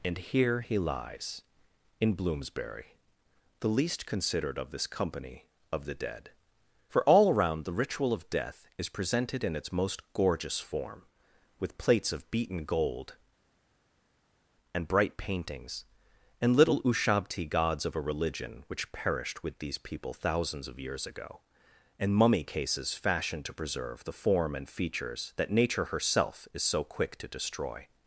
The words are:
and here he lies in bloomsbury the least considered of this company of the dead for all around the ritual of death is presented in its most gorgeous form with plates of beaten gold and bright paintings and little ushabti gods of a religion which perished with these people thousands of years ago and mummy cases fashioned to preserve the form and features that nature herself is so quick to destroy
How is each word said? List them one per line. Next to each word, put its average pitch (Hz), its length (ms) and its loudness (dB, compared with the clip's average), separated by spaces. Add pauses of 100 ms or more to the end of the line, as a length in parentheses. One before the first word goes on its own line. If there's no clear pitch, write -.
and 87 140 -2
here 123 440 2
he 110 180 0
lies 64 640 -4 (560)
in 110 140 4
bloomsbury 67 840 -6 (600)
the 117 80 -2
least 127 400 0
considered 73 500 -2
of 67 140 -6
this - 160 -6
company 67 580 -6 (260)
of 73 140 -6
the 71 80 -6
dead 57 380 -8 (560)
for - 160 2
all 185 300 8
around 82 320 2
the 90 80 -4
ritual 123 400 0
of 95 180 -4
death 64 340 -4 (120)
is - 120 -4
presented 120 540 -2
in 82 140 -2
its - 160 -6
most 92 280 0 (120)
gorgeous 87 480 2
form 76 440 -6 (540)
with - 180 -4
plates - 360 4
of 76 180 -8
beaten 92 340 -2
gold 73 520 0 (1600)
and 85 140 -2
bright 98 280 4
paintings 76 680 -6 (560)
and 123 160 6
little 151 260 8
ushabti 101 680 2
gods 80 360 2
of 78 100 -2
a 80 60 0
religion 71 680 -2
which - 240 -8
perished - 540 -4
with 76 140 -6
these 71 200 -6
people - 340 -8
thousands 78 540 -2
of 64 140 -12
years 67 260 -8
ago - 320 -12 (640)
and 101 160 4
mummy 110 260 6
cases - 520 -4
fashioned 82 500 -2
to - 80 -8
preserve 64 500 -6
the - 100 -8
form 82 440 2
and 69 120 -8
features 64 680 -6
that 90 140 -2
nature 110 340 2
herself - 680 -2
is 82 120 -4
so 78 180 2
quick - 340 -4
to 73 120 -12
destroy - 580 -6 (200)